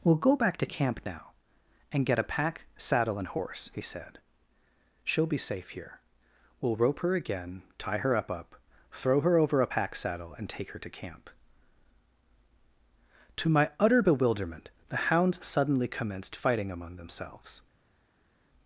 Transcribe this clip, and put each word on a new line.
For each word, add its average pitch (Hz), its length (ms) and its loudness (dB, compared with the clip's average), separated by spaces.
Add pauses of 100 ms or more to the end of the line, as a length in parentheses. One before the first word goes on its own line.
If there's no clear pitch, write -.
"We'll 165 120 6
go 262 200 4
back 240 240 0
to - 80 0
camp - 380 -2
now, 85 280 -10 (600)
and 135 140 2
get 120 140 4
a - 100 -4
pack, - 380 -4 (100)
saddle 113 400 0
and 95 100 -6
horse," - 460 -6
he 104 80 -6
said. - 380 -12 (840)
"She'll 160 220 2
be 156 120 -2
safe - 320 -4
here. - 300 -12 (640)
We'll 113 160 0
rope 131 220 2
her 180 160 0
again, 92 480 -6 (140)
tie 104 200 -2
her 123 180 2
up 107 160 -2
up, 85 240 -8 (360)
throw 131 280 2
her 170 180 4
over 147 220 4
a 120 80 4
pack 107 300 -2
saddle, 87 400 -4
and 104 140 -8
take - 220 -8
her - 80 -12
to - 120 -10
camp." - 400 -14 (2000)
To - 120 0
my 151 300 4
utter 226 240 6
bewilderment 117 680 2 (200)
the - 220 -2
hounds 175 340 2
suddenly 139 420 2
commenced 101 480 -6
fighting 107 380 0
among 87 240 -10
themselves. - 640 -12 (1040)